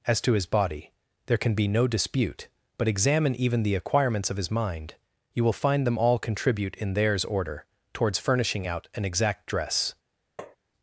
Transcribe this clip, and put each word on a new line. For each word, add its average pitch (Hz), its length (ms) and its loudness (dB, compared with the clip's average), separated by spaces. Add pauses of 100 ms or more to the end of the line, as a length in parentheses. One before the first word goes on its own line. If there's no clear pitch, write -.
As 117 140 2
to 123 120 2
his 101 120 2
body 90 460 -2 (360)
there 117 100 2
can 113 160 0
be 104 140 2
no 113 200 2
dispute, 113 600 -2 (300)
but 110 100 0
examine 131 480 2
even 120 280 0
the 101 120 2
acquirements 117 540 0
of 95 80 -4
his 90 120 -4
mind, 90 460 -4 (380)
you 120 100 0
will 117 100 4
find 143 320 0
them 120 120 0
all 120 220 2
contribute 104 580 -2
in 98 160 -4
theirs 104 300 2
order 82 420 -4 (280)
towards 107 260 0
furnishing 120 460 0
out 87 300 -6
an 104 100 -4
exact 101 400 -2
dress. - 480 -4 (880)